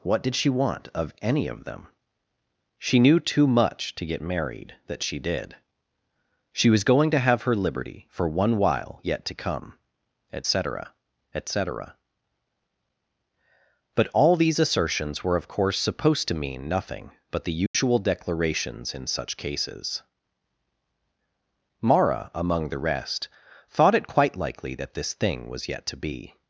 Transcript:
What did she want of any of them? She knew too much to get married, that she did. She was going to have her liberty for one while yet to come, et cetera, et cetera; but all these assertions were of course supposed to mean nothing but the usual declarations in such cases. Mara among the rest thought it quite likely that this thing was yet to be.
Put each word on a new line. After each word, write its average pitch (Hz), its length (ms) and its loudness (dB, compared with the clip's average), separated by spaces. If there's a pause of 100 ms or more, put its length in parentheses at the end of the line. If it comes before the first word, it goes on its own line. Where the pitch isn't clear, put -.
What 101 200 0
did 131 120 -2
she - 140 0
want 127 460 -2
of 80 260 -2
any 113 260 0
of 57 160 -8
them? - 240 -12 (920)
She - 200 4
knew 143 200 8
too - 260 2
much 117 500 2
to 90 100 -6
get 80 180 -4
married, 76 540 -4 (120)
that - 160 -6
she 76 160 -6
did. 71 380 -4 (960)
She - 160 4
was 107 160 4
going 147 260 4
to 147 80 2
have 123 240 2
her 123 120 2
liberty 67 540 -4
for 87 200 -2
one 101 280 2
while 80 460 0
yet 85 220 -2
to - 100 -8
come, 73 400 -6 (560)
et 69 160 -8
cetera, 64 480 -4 (420)
et 76 140 -4
cetera; 76 480 -4 (2000)
but 110 140 2
all 156 280 4
these 160 220 2
assertions 78 680 -2
were 90 120 2
of 85 120 -2
course 95 300 0
supposed - 500 0
to - 60 0
mean 69 340 -6
nothing 82 440 -4 (180)
but 85 140 -4
the 90 80 -2
usual 117 460 2
declarations 82 960 -2
in 65 120 -10
such - 320 -8
cases. - 640 -8 (1800)
Mara 113 540 2
among 85 340 0
the 69 100 -6
rest 71 500 -4 (420)
thought 175 240 6
it - 120 -2
quite - 300 2
likely 69 380 -6
that 65 180 -8
this - 220 -6
thing 65 340 -2
was 64 200 -8
yet - 180 -8
to - 100 -8
be. 69 400 -8 (140)